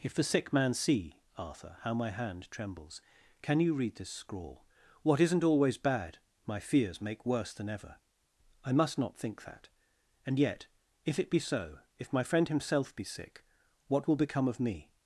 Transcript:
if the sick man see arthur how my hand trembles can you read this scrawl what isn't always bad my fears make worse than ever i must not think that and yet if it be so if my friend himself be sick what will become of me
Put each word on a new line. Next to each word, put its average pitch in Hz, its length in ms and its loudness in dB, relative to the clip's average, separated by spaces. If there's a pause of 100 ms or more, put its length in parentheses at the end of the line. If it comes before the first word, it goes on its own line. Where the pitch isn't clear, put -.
if - 140 -6
the 165 80 2
sick - 280 0
man 131 220 4
see 107 480 0 (160)
arthur 82 440 -12
how 113 120 -2
my 117 160 -2
hand 98 400 -6
trembles 87 520 -10 (400)
can 147 180 2
you 170 140 4
read 127 220 0
this - 140 -10
scrawl 82 560 -12 (380)
what 147 160 4
isn't 170 240 4
always 143 340 4
bad 120 400 -2 (280)
my 104 140 -4
fears 107 420 0
make 107 240 -6
worse 120 280 -2
than 104 160 -6
ever - 280 -10 (680)
i 131 80 -2
must 151 260 2
not 123 180 -2
think - 300 -8
that - 240 -18 (560)
and 131 140 0
yet 123 280 2 (380)
if 156 140 0
it - 100 -2
be 170 100 4
so 85 400 -4 (180)
if - 160 -8
my 127 100 2
friend 165 240 2
himself 143 480 0
be 101 80 -8
sick - 400 -14 (440)
what 135 200 2
will 160 80 6
become 139 320 2
of 120 120 -2
me 104 320 -4 (140)